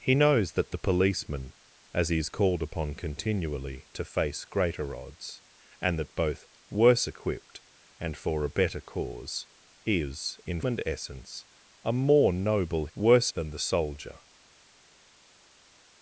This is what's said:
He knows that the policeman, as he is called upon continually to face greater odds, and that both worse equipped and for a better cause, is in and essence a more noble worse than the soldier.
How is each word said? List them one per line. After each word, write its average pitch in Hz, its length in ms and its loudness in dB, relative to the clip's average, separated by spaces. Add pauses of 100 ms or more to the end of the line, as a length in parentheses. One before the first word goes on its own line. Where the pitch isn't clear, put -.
He 131 140 2
knows 139 380 4
that - 200 0
the - 160 -4
policeman, 90 640 0 (400)
as 87 160 0
he 82 100 2
is 78 120 -2
called 92 320 2
upon 78 320 -4
continually 76 960 -4
to 87 140 -8
face 78 400 -2
greater 82 500 -2
odds, - 460 -14 (400)
and 87 180 0
that - 160 -6
both 78 300 -2 (240)
worse 117 360 4
equipped - 540 -8 (400)
and 80 160 -4
for 78 300 -2
a 71 40 -2
better 87 300 0
cause, - 680 -8 (360)
is 76 600 -4
in 85 200 -4
and 123 200 -2
essence - 600 -10 (400)
a 120 80 0
more 131 400 4
noble 90 600 0
worse 120 400 4
than 80 180 -4
the 73 80 -10
soldier. 76 580 -2 (1800)